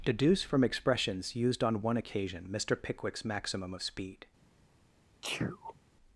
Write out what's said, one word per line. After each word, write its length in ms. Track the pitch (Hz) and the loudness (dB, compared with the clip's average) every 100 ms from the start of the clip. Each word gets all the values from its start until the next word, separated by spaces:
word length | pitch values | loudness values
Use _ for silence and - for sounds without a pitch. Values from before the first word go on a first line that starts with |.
Deduce 380 | - 113 139 190 | 0 4 4 4
from 220 | - 139 | 4 4
expressions 720 | 120 - - 120 - 95 92 | 4 4 2 2 2 -2 -4
used 280 | 120 120 120 | 0 2 4
on 200 | 120 110 | 2 2
one 160 | 113 117 | 2 0
occasion 520 | - 104 98 87 90 | 0 -4 -2 -6 -6
Mister 280 | 104 - - | -6 0 -2
Pickwick's 480 | - 120 104 - | -2 -4 -6 -4
maximum 480 | 113 101 - 98 92 | -4 -4 -4 -6 -8
of 100 | 92 | -8
speed. 440 | - - 95 98 - _ _ _ _ _ _ _ _ _ - - - - - - _ _ _ | -8 -8 -10 -12 -20 _ _ _ _ _ _ _ _ _ -8 -6 -6 -6 -16 -18 _ _ _